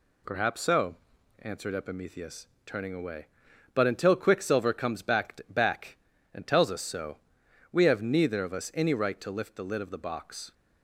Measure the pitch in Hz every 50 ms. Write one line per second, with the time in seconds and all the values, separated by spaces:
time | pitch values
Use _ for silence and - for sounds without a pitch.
0 | _ _ _ _ _ - 98 95 104 117 - - - - 170 156 104 87 82 _
1 | _ _ _ _ _ _ _ - - 110 98 - - 104 95 98 - - 95 92
2 | 90 85 - 92 85 78 - - - _ _ _ _ - - 104 95 95 92 90
3 | 90 87 80 78 - _ _ _ _ _ - _ _ _ _ 131 123 123 117 -
4 | - 180 180 - - - 196 - - - 147 127 107 117 113 - - 120 113 92
5 | - - 120 107 98 - - - - _ 92 123 113 101 87 - - - - _
6 | _ _ _ _ _ _ - 95 - - 139 165 170 101 90 78 - - - 90
7 | 78 76 76 _ _ _ _ _ _ _ _ _ - _ - 170 180 160 127 101
8 | 107 117 135 165 165 131 107 101 95 87 92 92 - - - 156 160 165 147 110
9 | 104 101 95 _ - 107 98 104 110 - _ - 95 92 107 107 101 90 95 80
10 | 78 87 82 76 - - - - - - _ _ _ _ _ _